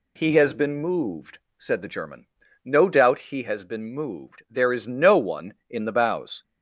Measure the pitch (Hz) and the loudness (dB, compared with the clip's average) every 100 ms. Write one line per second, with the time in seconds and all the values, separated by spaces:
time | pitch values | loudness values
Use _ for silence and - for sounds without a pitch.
0 | _ - 160 151 143 120 143 147 165 180 | _ -4 2 4 4 2 -4 -4 -4 -4
1 | 120 82 - - _ _ - 110 87 95 | -4 -8 -14 -20 _ _ -6 -4 -6 -10
2 | 78 64 _ _ _ _ 127 143 185 143 | -12 -16 _ _ _ _ 0 2 4 6
3 | 123 143 - 135 107 104 92 110 110 131 | 4 4 -6 -10 -6 -8 -8 -10 -8 -10
4 | 147 85 67 - _ 123 123 123 107 127 | -10 -10 -16 -20 _ -2 0 0 -6 4
5 | 175 196 98 76 87 _ _ 117 110 110 | 4 6 2 -8 -12 _ _ -8 -2 0
6 | 117 85 62 - _ _ | 0 -2 -8 -16 _ _